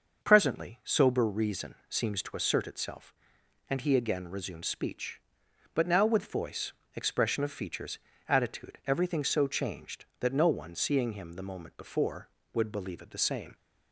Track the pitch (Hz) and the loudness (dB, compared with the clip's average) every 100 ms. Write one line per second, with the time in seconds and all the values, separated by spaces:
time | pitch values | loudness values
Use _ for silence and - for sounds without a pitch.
0 | _ _ - 208 147 95 82 113 - - | _ _ 6 8 8 -2 -10 -10 -4 4
1 | 131 123 110 98 107 98 65 - _ - | 6 6 2 2 0 -2 -8 -14 _ -4
2 | 110 101 - 92 - 135 - - - - | -2 -4 -6 -4 0 0 0 -8 -8 -8
3 | - _ _ _ _ _ _ 135 131 131 | -16 _ _ _ _ _ _ -2 2 2
4 | 113 92 87 95 92 82 85 - 117 - | 2 -2 -2 -6 -6 -6 -6 -4 -4 -4
5 | - - _ _ _ _ _ - 175 175 | -12 -12 _ _ _ _ _ -2 2 4
6 | 220 220 - 113 80 - - _ _ - | 6 2 2 -4 -4 -6 -8 _ _ -6
7 | - - 113 - 143 - 95 - 85 - | -4 0 0 2 -2 -4 -6 -6 -10 -10
8 | _ _ - 135 120 - - - - 143 | _ _ 0 2 2 -6 -14 -10 -2 0
9 | 180 160 139 156 139 - 123 80 - - | 0 0 0 2 2 0 -4 -4 -12 -14
10 | - _ 123 135 170 98 85 85 - 135 | -16 _ -2 4 4 2 -6 -4 0 2
11 | 120 104 85 87 95 92 82 - - - | 2 -4 -8 -8 -6 -8 -10 -14 -4 0
12 | 117 80 - _ _ 117 110 104 95 85 | 0 -2 -12 _ _ -2 0 -2 -6 -8
13 | 87 123 - 131 87 - _ _ _ | -10 -4 -2 -2 -8 -18 _ _ _